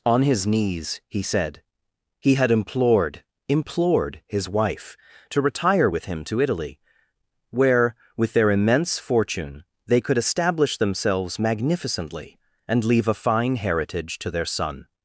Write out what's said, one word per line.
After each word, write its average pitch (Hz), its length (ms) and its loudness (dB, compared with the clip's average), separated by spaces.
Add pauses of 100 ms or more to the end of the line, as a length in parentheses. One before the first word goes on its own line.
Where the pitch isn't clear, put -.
On 120 200 4
his 117 240 2
knees, 101 600 -2
he 104 140 -4
said, 85 400 -4 (580)
he 135 160 2
had 127 160 2
implored 110 720 2 (240)
implored 147 800 0
his 98 200 -4
wife 98 480 -4 (360)
to 143 100 2
retire 160 480 2
with 82 180 -2
him 80 200 -6
to 110 160 -2
Italy, 85 400 -4 (720)
where 123 440 2 (220)
with 113 160 -2
their 110 180 4
immense 113 480 2
fortune 80 640 -4 (240)
they 120 140 4
could 131 160 0
establish 160 600 0
themselves 95 600 -2
magnificently 107 1000 -4 (300)
and 113 160 2
leave 113 240 2
a 107 60 2
fine 120 420 0
heritage 85 640 -4
to - 120 -6
their 82 160 -4
son. 71 400 -6 (180)